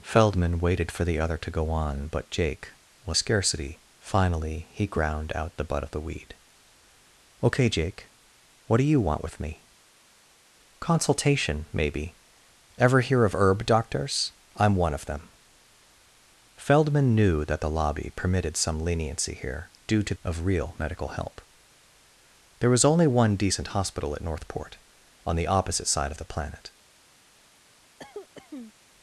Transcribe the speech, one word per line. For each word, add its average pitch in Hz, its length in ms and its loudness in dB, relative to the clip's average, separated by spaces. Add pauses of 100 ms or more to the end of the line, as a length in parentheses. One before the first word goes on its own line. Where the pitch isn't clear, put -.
Feldman 92 580 2
waited 87 320 0
for - 140 -4
the 82 140 0
other 80 180 -2
to - 140 -8
go 80 180 -2
on, 76 380 -2
but 76 240 -8
Jake - 420 -4 (320)
was 82 120 -4
scarcity. 78 680 -2 (180)
Finally, 80 720 -2
he 101 160 -2
ground 78 480 -4
out 78 220 -6
the 73 60 -4
butt 71 200 -4
of 76 80 -12
the 76 80 -6
weed. 82 360 -10 (1080)
"Okay, 123 260 2
Jake. - 400 -4 (580)
What 117 100 4
do 131 60 2
you 147 180 4
want 76 200 0
with - 180 -10
me?" 78 260 -10 (1120)
"Consultation, 143 920 0
maybe. 76 420 -2 (640)
Ever 127 240 6
hear 120 240 4
of 95 100 0
herb 98 300 4
doctors? 135 680 0 (240)
I'm 104 200 4
one 85 180 2
of 69 120 -8
them." 76 240 -10 (1300)
Feldman 143 580 4
knew 92 320 6
that 73 160 -2
the 76 80 -2
Lobby 76 460 -2
permitted 90 400 -2
some 80 280 -2
leniency 80 520 -4
here, 71 340 -10 (180)
due 107 160 2
to 101 200 -4
of 85 220 -4
real 90 340 0
medical 76 300 -6
help. - 320 -10 (1160)
There 120 100 2
was 123 160 4
only 160 220 6
one 120 280 4
decent 92 340 -2
hospital 73 460 -4
at 76 80 -10
Northport, - 540 -8 (480)
on 85 100 0
the 82 120 0
opposite - 400 0
side 71 240 -2
of 76 60 -10
the - 80 -12
planet. - 460 -10 (2250)